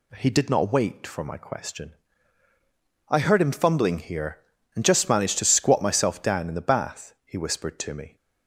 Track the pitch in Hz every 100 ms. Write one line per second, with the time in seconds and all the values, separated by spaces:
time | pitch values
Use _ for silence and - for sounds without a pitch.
0 | _ - 135 147 135 117 101 135 110 -
1 | - - 71 69 - - - - 76 _
2 | _ _ _ _ _ _ _ _ _ _
3 | _ 151 151 202 151 - 170 160 101 85
4 | - 82 76 - _ _ _ - 113 180
5 | - 110 98 - 101 - - 135 98 -
6 | 98 - - 92 85 85 85 131 73 -
7 | - _ _ 98 80 - 80 - - 73
8 | 73 _ _ _